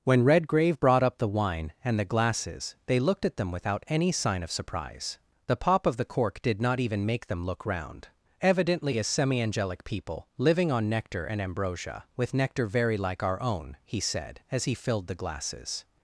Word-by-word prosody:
When 130 -2 +6
Redgrave 155 +2 +5
brought 130 -1 +7
up 125 - +2
the 115 - 0
wine 90 -7 -2
and 115 -4 +1
the 105 - 0
glasses 115 +1 0
they 125 -1 +3
looked 190 +9 +1
at 195 - -1
them 95 -6 -3
without 100 +3 -3
any 165 +3 +2
sign 95 -10 +1
of 80 - -8
surprise. - - -5 0.3
The - - +1
pop - - +3
of - - +2
the - - -1
cork - - -1
did 110 0 0
not 125 +1 +2
even 110 -5 0
make 115 +2 -2
them 90 -4 -4
look 90 - -6
round. - - -5 0.3
"Evidently 175 -8 +3
a 105 - +1
semi 135 +1 +2
angelic 100 -4 -2
people, - - -8
living 165 +4 +4
on 115 -3 +1
nectar 110 0 -3
and 105 -2 -3
ambrosia, 90 -1 -5
with 125 +1 -2
nectar 135 -1 +1
very 115 +1 +2
like 95 -1 -3
our 95 +2 -1
own," 110 -10 -4
he - - -5
said, - - -3
as 130 -3 -1
he 135 - 0
filled 110 -6 -3
the - - -7
glasses. - - -5
115 Hz, 200 wpm, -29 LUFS, 100-135 Hz, 0.3 s, brought